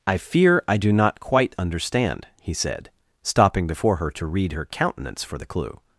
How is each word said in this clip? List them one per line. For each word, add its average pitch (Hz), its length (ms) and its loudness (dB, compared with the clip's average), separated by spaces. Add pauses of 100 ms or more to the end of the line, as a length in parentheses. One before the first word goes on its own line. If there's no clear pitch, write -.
"I 95 100 0
fear 175 500 4
I 107 100 2
do 104 140 2
not 107 280 4
quite - 380 0
understand," 87 680 -2 (140)
he 85 120 -6
said, - 360 -6 (340)
stopping 98 440 2
before 87 300 0
her 76 140 -4
to - 140 -8
read 87 280 -2
her 78 120 -6
countenance - 580 -6
for - 140 -10
the - 100 -12
clue. - 340 -6 (180)